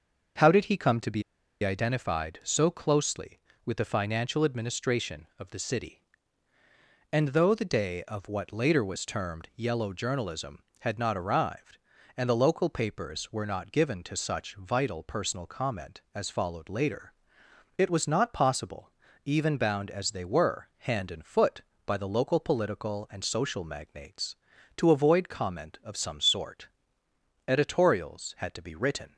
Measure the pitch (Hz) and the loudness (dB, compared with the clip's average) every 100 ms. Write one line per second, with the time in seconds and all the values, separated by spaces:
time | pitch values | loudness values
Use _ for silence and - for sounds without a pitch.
0 | _ _ _ - 156 190 - 202 135 120 | _ _ _ 6 8 8 4 0 2 2
1 | 110 104 - _ _ _ 98 95 117 127 | 0 -4 -6 _ _ _ -2 0 -2 -2
2 | - 82 80 - - - 165 - - 147 | -2 -2 -4 -8 -4 0 0 0 2 2
3 | - - - - _ _ - 113 107 110 | 2 -8 -12 -16 _ _ -6 -4 -2 0
4 | 104 110 120 151 156 123 117 - - 120 | 0 -2 -2 0 0 0 -6 -4 0 -2
5 | - 78 78 _ 95 95 - 120 85 _ | -2 -10 -16 _ -14 -10 -4 -4 -6 _
6 | _ _ _ _ _ _ _ _ _ _ | _ _ _ _ _ _ _ _ _ _
7 | _ 151 151 143 180 220 190 120 98 87 | _ 2 2 4 4 4 2 0 0 -4
8 | - 104 - 101 92 104 135 156 98 87 | -6 -10 -4 -6 -4 -2 2 2 0 -6
9 | - 110 90 82 - - 117 120 104 90 | -6 -6 -6 -8 -14 -6 -2 -2 -4 -4
10 | 120 139 98 80 73 73 _ _ 120 107 | -4 -2 -4 -6 -10 -14 _ _ -4 0
11 | 117 98 90 135 117 - _ - _ _ | 0 0 0 0 0 -6 _ -20 _ _
12 | - - 123 117 139 - - - 110 - | -16 -4 0 4 4 4 -2 0 -4 -4
13 | 82 80 - 107 104 95 85 143 151 95 | -10 -8 -8 -6 -4 -4 -2 0 0 -2
14 | - 95 - 87 - - 92 123 139 80 | -6 -8 -4 -4 -6 -16 0 0 0 -4
15 | - 110 95 92 85 - 135 101 71 - | -6 -6 -4 -6 -10 -6 -4 -4 -12 -16
16 | _ 104 98 - 90 85 78 101 147 - | _ -10 -6 -2 -4 -4 -8 -2 -2 -2
17 | - _ _ _ - - _ - 185 165 | -14 _ _ _ -20 -20 _ 0 2 2
18 | 151 160 240 - 131 - 98 - - _ | 2 2 2 4 4 4 -6 -12 -16 _
19 | _ _ - 151 151 143 107 101 101 98 | _ _ -2 2 2 2 0 0 -4 -6
20 | 95 92 90 139 147 - - _ - 110 | -6 -6 0 2 2 0 -12 _ -4 -2
21 | 90 82 - - 214 - _ _ - 101 | -4 -10 -2 2 2 0 _ _ -4 -2
22 | 98 107 131 165 - 131 104 101 107 104 | 0 0 2 0 0 0 0 -4 -6 -6
23 | 107 98 - 113 139 101 80 73 - 78 | -8 -8 -4 -2 -2 -4 -6 -10 -12 -16
24 | 71 - - - _ _ - - 165 143 | -16 -10 -10 -10 _ _ -18 2 4 6
25 | 147 175 180 - 107 85 78 - 117 - | 6 4 2 -4 -4 -4 -12 -16 -12 -6
26 | - 78 160 107 78 - - _ _ _ | -6 2 4 4 -2 -10 -20 _ _ _
27 | _ _ _ _ - 131 143 - 180 104 | _ _ _ _ 0 2 2 6 6 4
28 | 78 - - - 90 - 87 80 131 - | -2 -12 -14 -8 -8 -8 -12 -2 -2 -2
29 | 123 | -10